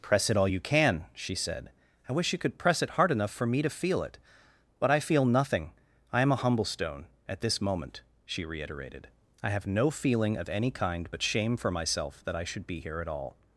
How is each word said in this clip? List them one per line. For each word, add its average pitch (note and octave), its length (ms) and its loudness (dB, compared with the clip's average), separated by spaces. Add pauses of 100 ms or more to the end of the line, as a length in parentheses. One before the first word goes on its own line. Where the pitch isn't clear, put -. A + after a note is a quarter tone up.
"Press - 280 4
it G#2+ 80 4
all G2 100 6
you F#2+ 140 0
can," C3 540 2
she - 220 -6
said. - 360 -6 (360)
"I B2+ 40 -6
wish E3+ 200 0
you F3 60 -2
could - 200 -2
press - 240 2
it C3+ 100 -2
hard F3 200 4
enough G#2 200 2
for - 140 -4
me B2 160 0
to D3+ 80 0
feel E3+ 340 -2
it; - 140 -10 (640)
but B2+ 120 4
I D3+ 80 4
feel C#3+ 260 4
nothing A#2+ 460 2 (400)
I A#2+ 100 2
am C#3 100 4
a C3 60 4
humble A#2+ 280 2
stone. D2+ 400 -6 (220)
At F#2+ 140 -6
this A2+ 180 0
moment," F#2 420 -2 (240)
she E2+ 200 -6
reiterated, C#2+ 600 -10 (340)
"I A2 80 -2
have G2+ 180 -2
no A2 220 2
feeling A2+ 480 2
of E2+ 100 -6
any A2 240 -2
kind F2 380 -2
but - 120 -8
shame A2+ 360 0
for G2+ 140 -2
myself E2 540 -4
that F2+ 100 -4
I E2+ 80 -4
should F#2 240 -8
be E2 120 -6
here D#2 220 -8
at E2 80 -6
all. C#2 300 -8 (200)